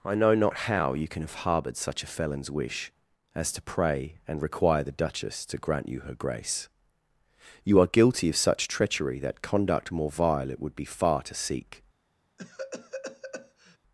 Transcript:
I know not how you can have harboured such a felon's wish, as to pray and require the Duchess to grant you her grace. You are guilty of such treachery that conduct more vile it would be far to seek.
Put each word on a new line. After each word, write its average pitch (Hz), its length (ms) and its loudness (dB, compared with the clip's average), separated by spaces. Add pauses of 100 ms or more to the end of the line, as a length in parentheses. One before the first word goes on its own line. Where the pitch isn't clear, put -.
I 98 120 -2
know 110 180 6
not 107 320 4
how 85 280 2
you 78 140 -2
can - 140 -6
have 78 140 -8
harboured 76 420 0
such - 240 -6
a - 60 -10
felon's 71 420 -4
wish, 71 420 -6 (440)
as 80 160 -2
to - 100 -10
pray 78 560 -2 (100)
and 78 140 -4
require 78 420 2
the 71 80 -6
Duchess - 540 -6
to - 120 -8
grant 73 300 -2
you 65 140 -6
her 71 140 -10
grace. - 540 -6 (920)
You 98 160 8
are 90 80 8
guilty 113 400 6
of 80 80 2
such - 320 2
treachery 69 520 -2
that 67 240 -6
conduct 95 480 0
more 80 180 -2
vile 76 400 2
it 64 100 -8
would 71 160 -8
be 73 100 -8
far 78 360 0
to - 140 -14
seek. - 480 -6 (2000)